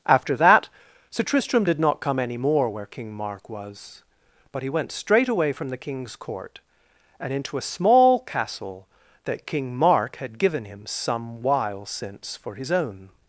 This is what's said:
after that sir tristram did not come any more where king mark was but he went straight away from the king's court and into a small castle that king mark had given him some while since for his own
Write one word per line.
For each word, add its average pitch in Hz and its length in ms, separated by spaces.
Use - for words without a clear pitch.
after 139 320
that 175 320
sir - 140
tristram 262 420
did 165 160
not 156 200
come 131 200
any 123 180
more 135 320
where 104 160
king 110 260
mark 104 380
was 104 520
but 123 100
he 135 80
went 151 220
straight 247 360
away 170 240
from 135 180
the 127 60
king's 131 400
court 95 440
and 135 140
into 139 240
a 123 40
small 254 580
castle 98 680
that - 200
king 131 300
mark 131 400
had 113 220
given 156 260
him 101 220
some 117 560
while 113 440
since - 560
for 104 120
his 127 180
own 101 380